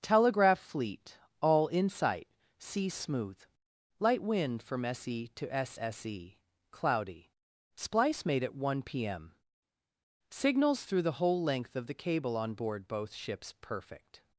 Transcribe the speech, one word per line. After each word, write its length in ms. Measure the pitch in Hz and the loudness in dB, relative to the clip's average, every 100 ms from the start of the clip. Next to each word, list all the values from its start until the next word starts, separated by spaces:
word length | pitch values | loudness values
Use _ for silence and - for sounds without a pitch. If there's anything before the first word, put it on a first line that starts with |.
Telegraph 560 | - 220 240 202 190 185 | 6 6 6 8 6 6
Fleet 600 | - 151 113 - - - _ _ | 0 -4 -4 -6 -14 -20 _ _
all 240 | 156 156 156 | 6 6 4
in 200 | 170 190 | 2 0
sight; 400 | - 135 90 - _ _ _ | 0 0 0 -8 _ _ _
sea 320 | - 202 190 | -8 -4 -2
smooth; 500 | - - 135 101 95 - _ _ _ _ _ | -4 -4 -4 -4 -10 -20 _ _ _ _ _
light 240 | 220 247 | 2 2
wind 400 | 208 214 143 117 | 0 0 0 -2
from 200 | - 127 | -4 -4
S 240 | 120 127 - | -2 -4 -6
E 200 | 117 117 | -6 -6
to 180 | - 147 | -8 -4
S 240 | 135 131 | -4 -4
S 300 | - 113 110 | -6 -8 -6
E; 340 | 113 101 87 _ _ _ _ | -8 -8 -12 _ _ _ _
cloudy. 600 | - 156 117 95 82 _ _ _ _ _ | -4 0 0 -2 -12 _ _ _ _ _
Splice 500 | - - 214 277 302 | -12 -2 2 2 0
made 180 | 175 135 | 0 0
at 120 | 120 | -2
one 260 | 139 139 139 | -4 -2 -2
P.M. 540 | - 135 107 87 85 _ _ _ _ _ _ _ _ _ _ | -4 -4 -4 -6 -10 _ _ _ _ _ _ _ _ _ _
Signals 540 | - 269 262 294 277 - | -2 2 4 2 2 0
through 160 | 190 | 0
the 180 | 165 135 | 0 2
whole 240 | 175 180 | 2 2
length 320 | 160 131 120 135 | 0 0 -2 -6
of 120 | 120 | -6
the 120 | 143 | -6
cable 380 | 180 160 127 113 | -2 -2 0 -2
on 160 | 110 | -2
board 340 | 107 113 104 95 | -2 -4 -4 -4
both 260 | 107 107 | -6 -4
ships 400 | - - 101 - - | -8 -8 -8 -10 -18
perfect. 600 | - 104 - - _ - _ | -8 -8 -8 -18 _ -20 _